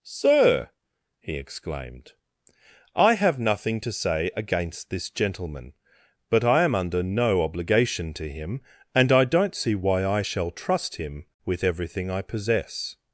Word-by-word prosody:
"Sir," - - +4 0.5
he 80 - -7
exclaimed, 65 -2 -10 0.8
"I 220 +3 +7
have 195 - +2
nothing 110 -1 -1
to 120 +1 -5
say 80 -6 -1
against 90 -5 -4
this 90 -2 -5
gentleman, 85 -10 -5 0.6
but 115 +1 +4
I 125 +8 +5
am 170 -6 +2
under 90 -3 -1
no 100 +2 +1
obligation 85 +1 0
to 80 - -7
him, 80 - -8 0.3
and 130 0 +6
I 130 0 +7
don't 175 +9 +2
see 110 -3 -1
why 95 -1 0
I 100 +2 0
shall 85 -3 -3
trust 185 - -2
him 75 -3 -9 0.2
with 90 0 -3
everything 90 +1 -2
I 95 +1 -3
possess." 110 +1 -3
95 Hz, 145 wpm, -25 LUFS, 85-120 Hz, 0.8 s, I